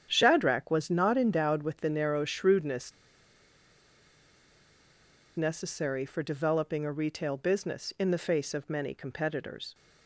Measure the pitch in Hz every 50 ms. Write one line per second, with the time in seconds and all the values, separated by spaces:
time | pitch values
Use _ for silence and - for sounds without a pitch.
0 | _ - - - 233 240 320 320 202 143 123 123 - - 160 156 151 - 175 175
1 | 180 208 240 269 254 226 175 165 156 151 156 156 147 156 151 - - 156 151 151
2 | 151 151 147 147 147 147 - - - 190 196 196 156 143 131 123 - - - -
3 | _ - _ _ _ _ _ _ - _ _ _ _ _ _ _ _ _ _ _
4 | _ _ _ _ _ _ _ _ _ _ _ - _ _ _ _ _ _ _ _
5 | _ _ _ _ _ _ _ 165 160 156 160 - - 170 - - 160 139 135 131
6 | 139 139 - 175 151 165 151 135 165 156 160 160 151 - 165 151 151 147 143 151
7 | 156 151 - - 165 147 139 135 - 180 190 202 - 170 135 131 - - - -
8 | 196 190 180 165 - - 170 151 143 - - 147 - - 156 147 143 135 - -
9 | - 135 - - 156 156 156 135 - - - - - - - _ - - _ _
10 | _